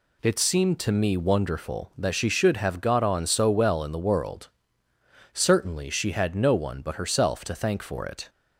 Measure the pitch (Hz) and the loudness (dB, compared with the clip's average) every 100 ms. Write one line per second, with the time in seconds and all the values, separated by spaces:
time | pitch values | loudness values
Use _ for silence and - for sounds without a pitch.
0 | _ _ 113 - - 180 185 - - 104 | _ _ -2 0 0 2 2 2 0 2
1 | 107 92 85 101 95 78 - 57 - - | 2 2 2 2 2 -4 -6 -8 -8 -4
2 | 92 85 117 - 190 113 101 90 117 120 | -4 0 0 2 2 2 -2 0 0 2
3 | 110 90 85 - 110 104 113 82 73 80 | 2 0 0 2 2 4 2 2 -2 -4
4 | 95 95 53 50 - _ _ _ _ _ | 0 0 -2 -10 -18 _ _ _ _ _
5 | _ - - - - 185 92 78 71 - | _ -20 -16 -2 4 4 2 -8 -6 -4
6 | 104 87 90 92 135 107 71 67 76 78 | -2 -2 -2 2 2 2 0 -6 -8 -6
7 | 87 - 95 58 - - 110 101 - 67 | -2 2 0 0 -10 -4 -2 -2 -6 -8
8 | 50 - - _ _ | -8 -10 -18 _ _